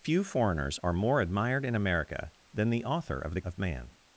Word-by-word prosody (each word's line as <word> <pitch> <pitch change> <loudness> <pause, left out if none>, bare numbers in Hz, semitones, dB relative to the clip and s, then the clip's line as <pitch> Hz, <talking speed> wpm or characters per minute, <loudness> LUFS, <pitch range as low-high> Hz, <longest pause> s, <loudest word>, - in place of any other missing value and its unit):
Few 170 +5 +3
foreigners 90 - +1
are 90 -1 +1
more 115 +11 +4
admired 115 +10 +1
in 120 -3 0
America, 95 -8 0 0.2
than 110 +2 +1
the 115 0 +1
author 165 -1 -2
of - - -6
"The 95 - -2
Of 90 -1 -8
Man." 70 -11 -4
100 Hz, 200 wpm, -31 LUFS, 85-125 Hz, 0.2 s, more